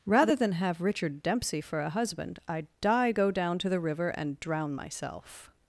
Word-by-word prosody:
Rather 250 +10 +7
than 230 -8 +2
have 175 0 -1
Richard 175 -7 -1
Dempsey 160 -7 0
for 155 0 -4
a 150 - -2
husband, 225 -6 -3
I'd 160 -2 -5
die 235 +3 +5
go 200 -3 +4
down 180 -2 0
to 190 - 0
the 185 0 +2
river 170 +1 -1
and 145 -4 -4
drown 155 -3 -3
myself! 135 - -9
175 Hz, 190 wpm, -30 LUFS, 160-205 Hz, -, Rather